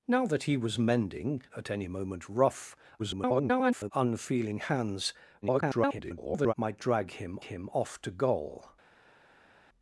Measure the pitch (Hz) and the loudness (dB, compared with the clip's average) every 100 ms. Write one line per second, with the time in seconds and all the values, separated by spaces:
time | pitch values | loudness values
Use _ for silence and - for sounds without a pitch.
0 | - 254 240 147 - 139 113 110 113 120 | 2 2 4 0 2 0 0 2 4 4
1 | 98 73 104 139 - - - 101 90 92 | 2 -2 -4 -4 -6 -12 -4 -4 -4 -4
2 | 95 92 - 107 131 - - - - - | -4 -6 -6 4 4 4 -16 -18 -20 -6
3 | 110 95 254 254 143 254 262 247 104 139 | -4 0 2 2 4 4 2 2 -2 2
4 | 127 110 - 127 110 107 - 139 110 95 | 2 0 0 0 0 -2 0 0 0 -2
5 | - - - - 101 131 147 117 277 - | -4 -8 -20 -6 0 2 2 2 2 0
6 | - - - - 135 110 110 107 127 113 | -8 -10 -6 0 2 2 -2 -2 0 0
7 | 92 - 95 95 - 90 95 139 110 - | 0 -8 -10 -10 -10 -10 -4 -4 -4 -6
8 | 120 92 131 95 73 - - _ - _ | -10 -2 0 0 -2 -10 -18 _ -20 _
9 | - - - - - - - _ | -20 -20 -20 -20 -20 -20 -20 _